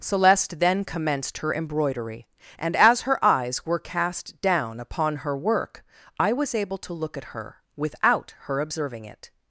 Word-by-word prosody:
Celeste 190 Hz, -3 st, +4 dB
then 185 Hz, +3 st, +3 dB
commenced 155 Hz, -7 st, -3 dB
her 155 Hz, -, -2 dB
embroidery, 135 Hz, -8 st, -3 dB, 0.3 s
and 165 Hz, +2 st, -3 dB
as 235 Hz, +2 st, +8 dB
her 270 Hz, 0 st, 0 dB
eyes 125 Hz, 0 st, +3 dB
were 170 Hz, +1 st, -1 dB
cast 175 Hz, 0 st, -4 dB
down 155 Hz, -, 0 dB
upon 155 Hz, +5 st, -2 dB
her 145 Hz, -1 st, -4 dB
work, 215 Hz, +11 st, -2 dB, 0.3 s
I -, -, +3 dB
was 275 Hz, -1 st, -2 dB
able 200 Hz, -3 st, -2 dB
to 175 Hz, -, -9 dB
look 160 Hz, -2 st, -6 dB
at 140 Hz, -, -9 dB
her 110 Hz, -2 st, -10 dB, 0.2 s
without 150 Hz, 0 st, +1 dB
her 135 Hz, 0 st, -3 dB
observing 145 Hz, -7 st, -5 dB
it. 105 Hz, -, -17 dB
155 Hz, 165 wpm, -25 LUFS, 140-185 Hz, 0.3 s, as